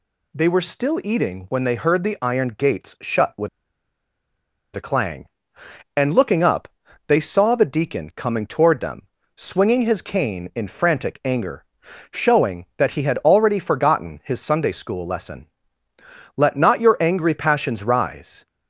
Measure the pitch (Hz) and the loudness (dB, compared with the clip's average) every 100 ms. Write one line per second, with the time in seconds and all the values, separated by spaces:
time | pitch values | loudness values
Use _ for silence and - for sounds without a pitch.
0 | _ _ _ 135 165 180 170 - 254 320 | _ _ _ -2 2 2 -2 -4 -2 -2
1 | 202 226 113 92 92 131 127 120 160 180 | -2 -2 -2 -4 -6 -2 -2 0 0 0
2 | 196 - 123 127 127 110 139 98 - - | -2 -4 -2 -2 -4 0 0 0 -8 -16
3 | - - 147 - 101 _ _ _ _ _ | -4 0 0 -2 -8 _ _ _ _ _
4 | _ _ _ _ _ _ _ 98 - 131 | _ _ _ _ _ _ _ -14 -4 -2
5 | 98 71 - _ _ _ - - _ - | -2 -8 -16 _ _ _ -20 -20 _ -2
6 | 143 175 - 170 170 82 - _ _ - | 2 2 2 2 2 0 -6 _ _ -20
7 | - 156 - - 214 240 170 160 165 92 | 0 0 2 2 2 2 2 0 -2 -6
8 | 76 - 123 113 107 - 165 143 80 57 | -10 -8 -4 -4 -4 2 2 2 -4 -10
9 | _ _ _ - - 180 202 247 233 208 | _ _ _ -12 -4 2 2 2 2 -2
10 | - 196 127 92 87 - 101 - 175 143 | -2 -2 -2 -4 -8 -8 -8 -2 0 0
11 | 104 - 131 127 92 71 _ _ - - | -4 -6 -4 -4 -4 -10 _ _ -20 -20
12 | - - - 233 113 87 - _ 139 - | -14 -2 2 4 2 -4 -16 _ -2 0
13 | 139 123 151 202 220 202 - 139 143 151 | -2 2 4 6 4 0 -2 0 2 2
14 | 85 76 - 123 - 156 131 90 - 92 | -4 -14 -6 -6 -2 0 0 -4 -8 -6
15 | 87 87 - 69 69 _ _ _ _ _ | -6 -6 -8 -14 -16 _ _ _ _ _
16 | - - - - 143 139 170 247 226 - | -20 -20 -14 0 0 4 2 4 2 4
17 | 165 185 165 156 156 147 - 110 104 123 | 2 2 0 0 0 0 -2 -4 0 0
18 | 92 - - - _ _ | 0 -6 -16 -18 _ _